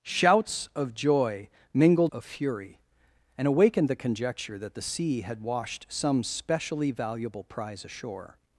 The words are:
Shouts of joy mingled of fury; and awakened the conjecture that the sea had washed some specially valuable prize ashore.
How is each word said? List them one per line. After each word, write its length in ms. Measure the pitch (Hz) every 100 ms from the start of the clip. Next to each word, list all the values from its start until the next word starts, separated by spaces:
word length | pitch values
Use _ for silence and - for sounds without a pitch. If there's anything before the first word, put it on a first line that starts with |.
Shouts 640 | - - 190 208 214 - -
of 180 | - 135
joy 560 | 113 143 143 120 101 101 _ _
mingled 380 | 131 165 170 165
of 120 | 120
fury; 540 | - - 139 110 95 - _ _ _ _ _ -
and 100 | 139
awakened 420 | 139 220 202 143
the 80 | 131
conjecture 600 | 123 107 123 - - 101
that 160 | 104
the 80 | -
sea 400 | - - 170 123
had 180 | 92 113
washed 460 | 110 120 113 - -
some 340 | - 151 135
specially 680 | 113 - - 160 - 151 147
valuable 540 | 123 113 117 113 101
prize 400 | - - 107 101
ashore. 540 | 104 - 123 95 90 - _